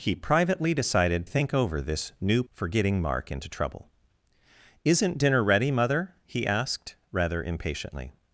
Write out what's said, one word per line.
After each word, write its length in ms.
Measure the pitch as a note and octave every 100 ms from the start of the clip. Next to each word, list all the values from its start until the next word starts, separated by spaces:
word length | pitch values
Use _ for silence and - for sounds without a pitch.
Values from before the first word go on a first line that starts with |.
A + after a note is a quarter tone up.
He 140 | A2+
privately 580 | E2+ - D3+ F3 - D#3+
decided 540 | D3 B2 G2 F2+ E2+
think 300 | E2+ C#3 C#3
over 260 | C#3 A2+ D#2
this 320 | C#2 D#2 - _
new 240 | F#2+ A#2 B2
for 160 | - F2+
getting 320 | A2 G2 G2
Mark 300 | D#2+ B1+ -
into 180 | C#2 -
trouble. 400 | - C#2 - - _ _ _ _ _ _ - - _
"Isn't 360 | D3 E3+ G3 C3+
dinner 240 | C#3 C3
ready, 260 | G2+ G2+ C3+
mother?" 460 | C3 A#2+ D3 F#3 _ _
he 220 | A#2+ A2+
asked, 480 | G#2 B2+ - - - _
rather 320 | F#2+ E2+ E2+
impatiently. 680 | D#2+ E2 E2 D2 - C#2 B1+ _ _